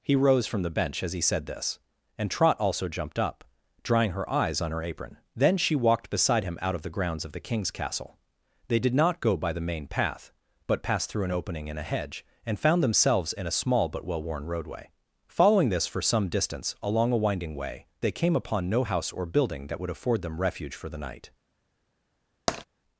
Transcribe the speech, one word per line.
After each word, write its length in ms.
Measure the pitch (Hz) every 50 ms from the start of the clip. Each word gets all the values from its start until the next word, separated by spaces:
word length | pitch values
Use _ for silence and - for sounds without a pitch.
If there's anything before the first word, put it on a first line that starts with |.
He 140 | _ - 139
rose 320 | 135 135 135 135 127 117
from 160 | - - 104 90
the 80 | 85
bench 320 | 80 107 92 76 71 - -
as 100 | 85 92
he 80 | 90
said 240 | 85 - 98 82 73
this 340 | - 65 55 - - - - _ _ _ _ _ _ _
and 120 | - 107 101
Trot 300 | - - 165 165 127 -
also 280 | 110 98 107 - 95
jumped 300 | 87 80 90 80 76 _
up, 260 | - 110 82 - _ - - _ _ _ _ _ _
drying 300 | _ - 117 113 117 98
her 180 | 82 98 92 -
eyes 320 | 135 147 131 82 80 -
on 80 | 87 80
her 140 | 80 80 80
apron. 340 | 85 82 - 64 55 - - _ _ _
Then 220 | 110 131 160 196
she 180 | 175 - - 156
walked 360 | 135 117 113 117 - - -
beside 320 | 104 95 - - 123 113 101
him 160 | 92 87 -
out 140 | - 95 92
of 80 | 82 78
the 60 | 87
grounds 360 | 82 98 92 87 82 78 -
of 60 | 78
the 80 | - 80
King's 320 | - - 120 110 95 -
castle. 480 | - - 76 71 - - 65 - - _ _ _ _ _ _ _ _ _ _
They 100 | - 117
did 160 | 117 107 127 120
not 280 | 139 156 175 170 _
go 140 | - 113 98
by 180 | 80 87 85 82
the 80 | 85
main 260 | 82 85 85 80 73
path, 440 | - - - 113 80 - - - - _ _ _ _ _ _ _
but 160 | - 110 - -
passed 260 | - 110 95 - -
through 140 | - 107 95
an 80 | 90
opening 360 | 90 90 82 - 87 78 76
in 120 | 76 76 78
a 100 | 76 -
hedge 340 | 139 113 78 71 - - _ _ _ _ _
and 140 | 117 107 -
found 240 | - 151 170 180 160
themselves 500 | 117 107 - - 139 123 98 85 - -
in 140 | 101 92
a 100 | 85 -
small 320 | - - 123 127 113 90 78
but 160 | 76 76 -
well 160 | 87 85 80
worn 240 | 78 82 78 73 73
roadway. 460 | 82 85 85 78 76 65 - - - _ _ _ _ _ _ _
Following 420 | _ - - 175 202 220 202 156 113
this 180 | 95 85 -
for 140 | - - 98
some 280 | - - - 110 101 90
distance, 460 | - 98 - - - 71 - - - _ -
along 280 | 104 110 113 117 123
a 60 | 127
winding 380 | 110 104 104 101 90 85 78 76
way, 320 | 71 69 67 60 - - _ _ _
they 100 | - 107
came 240 | - - 170 175 170
upon 340 | 127 - - 113 98 90 90
no 140 | 104 123
house 300 | 127 98 98 85 80 -
or 140 | - 92 92
building 420 | 85 85 143 139 101 82 69 69
that 120 | 76 85 -
would 120 | 87 87
afford 300 | 82 - - 123 120 104
them 200 | 82 82 80 80
refuge 340 | 92 90 - - 78 71 -
for 140 | - - 80
the 80 | 76
night. 320 | 76 73 65 57 - - - _ _ _ _ _ _ _ _ _ _ _ _ _ _ _ _ _ _ _ _ _ _ _ - - - - _ _ _ _ _ _